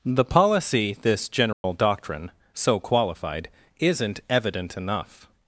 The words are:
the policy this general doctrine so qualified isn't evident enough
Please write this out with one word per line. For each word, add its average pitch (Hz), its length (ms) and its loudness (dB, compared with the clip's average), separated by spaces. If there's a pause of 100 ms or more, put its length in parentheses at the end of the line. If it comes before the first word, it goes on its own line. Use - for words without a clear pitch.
the 127 220 2
policy 165 720 2
this 110 300 0
general 107 440 0
doctrine 87 580 -2 (220)
so 113 260 0
qualified 85 680 -2 (320)
isn't 135 480 -2
evident 101 480 -2
enough 92 520 -6 (200)